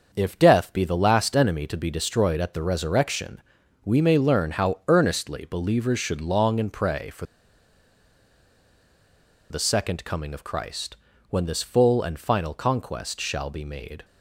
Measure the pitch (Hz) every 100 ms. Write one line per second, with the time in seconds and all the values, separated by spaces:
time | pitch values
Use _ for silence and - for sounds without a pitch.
0 | _ - 95 - 165 98 - 95 87 87
1 | 101 110 - 135 120 78 76 85 82 78
2 | - 117 98 80 87 82 80 87 82 104
3 | 143 - - - _ _ _ _ 98 123
4 | 160 156 135 123 80 78 95 - - 175
5 | 120 80 - 71 85 87 90 117 120 120
6 | - 78 82 98 110 113 107 - 95 78
7 | - - - _ _ _ _ _ _ _
8 | _ _ _ _ _ _ _ _ _ _
9 | _ _ _ _ _ - - 110 - 87
10 | - 85 73 73 - - - - - -
11 | _ _ _ 92 85 78 - 123 120 120
12 | 87 82 - 110 80 73 123 127 - 64
13 | - - - 71 69 73 73 71 - 76
14 | - _